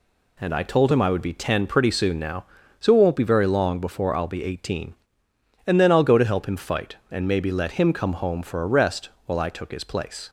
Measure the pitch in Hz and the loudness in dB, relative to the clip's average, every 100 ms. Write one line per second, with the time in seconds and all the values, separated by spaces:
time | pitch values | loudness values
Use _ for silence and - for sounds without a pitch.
0 | _ _ _ _ 95 78 87 127 135 143 | _ _ _ _ -6 -4 -2 2 2 2
1 | 95 90 87 85 - 107 98 135 123 - | 2 0 -4 -8 -2 0 2 0 0 0
2 | 98 82 78 90 - _ _ _ - 226 | -2 -2 -6 -10 -14 _ _ _ 2 6
3 | 196 139 110 113 95 98 92 90 90 - | 4 4 2 2 2 2 0 -2 -6 -4
4 | 95 85 85 92 90 90 - 85 82 - | -2 -2 -4 -6 -6 -8 -6 -6 -8 -16
5 | _ _ _ _ _ _ - 180 180 165 | _ _ _ _ _ _ 0 4 6 6
6 | 135 117 117 98 - 95 - 80 - - | 6 4 4 0 -4 -8 -4 -6 -6 -20
7 | _ 90 92 98 95 92 85 - 170 160 | _ -6 0 0 0 -2 -4 0 0 0
8 | 101 87 92 85 - 87 87 139 104 - | -4 -2 -4 -6 -6 -6 0 2 2 -2
9 | - _ - 85 82 - - 73 - 98 | -14 _ -6 -4 -4 -8 -14 -12 -8 -8
10 | - - - | -8 -14 -16